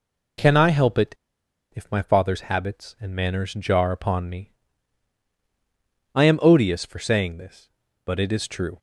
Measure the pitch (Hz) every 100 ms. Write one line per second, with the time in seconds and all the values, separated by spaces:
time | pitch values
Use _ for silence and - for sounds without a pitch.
0 | _ _ _ - 147 147 165 147 127 -
1 | 107 - _ _ _ _ _ - - 104
2 | - 101 95 92 - 95 95 - - _
3 | 101 92 92 95 92 107 98 92 90 92
4 | - 92 87 90 101 _ _ _ _ _
5 | _ _ _ _ _ _ _ _ _ _
6 | _ 131 151 160 156 170 98 85 - -
7 | - 107 92 82 92 - _ _ _ _
8 | - 92 98 107 - - 85 87